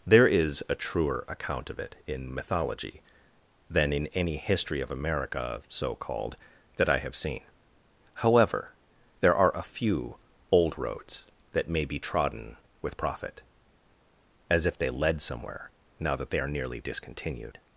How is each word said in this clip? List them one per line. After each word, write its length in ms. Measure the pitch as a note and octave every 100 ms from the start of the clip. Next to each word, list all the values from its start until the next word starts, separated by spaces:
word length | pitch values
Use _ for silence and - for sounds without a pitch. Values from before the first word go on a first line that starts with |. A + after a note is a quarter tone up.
There 200 | - A2
is 380 | A#2+ F2 D#2 C#2+ -
a 60 |
truer 500 | - - F2 D2+ B1+ -
account 420 | - - C2 -
of 80 | B1
it 180 | A1 - -
in 260 | C2 C2
mythology 680 | C2 - F2+ C#2 C2+ - - - - _ _ _ _ _
than 240 | E2 D2
in 160 | C#2+ D2
any 220 | F#2 F2 D2
history 440 | - F#2+ - D2
of 80 | C2
America, 720 | C2+ D2+ D2+ C2 C2 B1 A1+ -
so 260 | - C2
called, 420 | A1+ - A1+ G#1+ - - - _ -
that 120 | F2
I 80 | C#2
have 180 | C2
seen. 260 | - - B1+ - _ _ _ _ _ _
However, 580 | - A2+ A#2 A2 - - _ _ _ _ _
there 140 | F2+
are 200 | F2 F#2 D#2+
a 60 |
few 540 | - - A2+ D#2+ A#1+ - _ _ _
old 280 | F2+ E2 C#2
roads 480 | B1 G#1 - - - _ _
that 160 | D#2+ D2+
may 160 | D#2+
be 160 | C#2+ C#2+
trodden 560 | - F2 C#2+ A1 A1 A1 _ _
with 180 | D2 -
profit, 440 | D2 - - - _ _ _ _ _ _ _ _ _ _ _
as 180 | E2+ E2+
if 100 | -
they 120 | C#2
led 300 | B1+ D#2 D#2
somewhere 520 | - A#1+ G#1 G#1 - _ _ _
now 160 | D2+ C2+
that 140 | C2
they 80 | D#2
are 100 | C#2
nearly 320 | D2 B1+ A#1+
discontinued. 800 | - - - - - - G#1+ - _